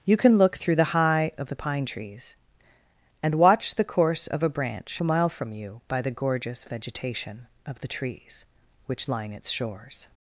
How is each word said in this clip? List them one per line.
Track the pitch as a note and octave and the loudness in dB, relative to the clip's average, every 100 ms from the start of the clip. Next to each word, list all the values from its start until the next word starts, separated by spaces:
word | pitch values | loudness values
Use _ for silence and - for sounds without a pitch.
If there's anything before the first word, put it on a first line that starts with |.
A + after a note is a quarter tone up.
You | - G#3+ | 4 6
can | B3+ A3 | 8 8
look | F#3+ - | 6 4
through | - D#3 | 0 2
the | |
high, | D#3+ E3+ D#3+ D#3+ D#3+ | 4 4 2 2 0
of | - C3+ | -4 -8
the | C3+ | -6
pine | D3+ C#3+ | -4 -4
trees, | C3+ - G#2 G#2+ - - _ _ _ _ _ _ _ _ | -4 -6 -12 -8 -10 -10 _ _ _ _ _ _ _ _
and | D#3 | 0
watch | D#3 F3 A3 - | 6 8 8 2
the | - | -2
course | G#3 - D#3+ E3 - | 0 2 2 2 -4
of | D3 | -2
a | D#3+ | -2
branch | C#3+ B2+ A2 - - | -2 -6 -6 -10 -4
a | |
mile | E3 D#3+ E3+ | 0 2 0
from | - A#2 | -2 -8
you | G#2+ G#2 A2+ _ | -8 -10 -12 _
by | C3 | -4
the | B2+ | -4
gorgeous | A#2+ C3+ B2+ A#2+ B2 | -4 -2 -2 -4 -8
vegetation | - A#2 A#2 - B2+ A#2 - G#2+ A#2+ _ - | -8 -8 -6 -6 -6 -6 -10 -14 -18 _ -12
of | C3 | -10
the | C3 | -8
trees | - C3 G#2+ - - - _ _ _ - | -6 -6 -8 -8 -10 -10 _ _ _ -8
which | C3 - | -4 -2
line | A#2 G#2+ | -4 -6
its | G#2 - | -8 -6
shores. | - A#2 F#2+ - - - _ _ | -4 -4 -8 -12 -12 -12 _ _